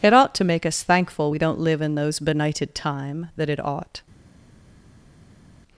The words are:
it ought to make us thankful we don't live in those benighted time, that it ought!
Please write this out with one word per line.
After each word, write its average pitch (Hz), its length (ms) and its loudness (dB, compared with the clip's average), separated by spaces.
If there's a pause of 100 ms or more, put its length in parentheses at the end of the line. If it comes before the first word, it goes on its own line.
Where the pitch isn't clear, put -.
it 208 120 6
ought 262 220 6
to - 80 0
make 170 220 0
us 160 180 -4
thankful 175 480 2
we 151 100 -2
don't 160 200 0
live 160 220 0
in 151 140 -2
those 147 240 -2
benighted 151 560 -2
time, 143 520 -6 (100)
that 156 120 -2
it 147 160 -4
ought! - 360 -8 (1800)